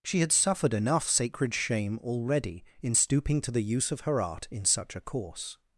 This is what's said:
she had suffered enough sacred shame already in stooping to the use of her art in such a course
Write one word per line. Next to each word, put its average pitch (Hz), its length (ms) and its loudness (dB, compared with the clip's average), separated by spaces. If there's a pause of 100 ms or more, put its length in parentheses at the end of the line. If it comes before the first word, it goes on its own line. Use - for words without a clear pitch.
she - 160 -2
had 165 120 2
suffered - 420 4
enough 120 340 2
sacred 120 460 0
shame 107 460 -2
already 120 640 -2 (180)
in 120 140 -2
stooping 143 500 2
to - 80 -6
the 117 120 0
use 117 280 0
of 143 100 -4
her 143 200 0
art 85 300 -6
in 104 140 -8
such - 320 0
a 92 40 -8
course - 580 -8 (180)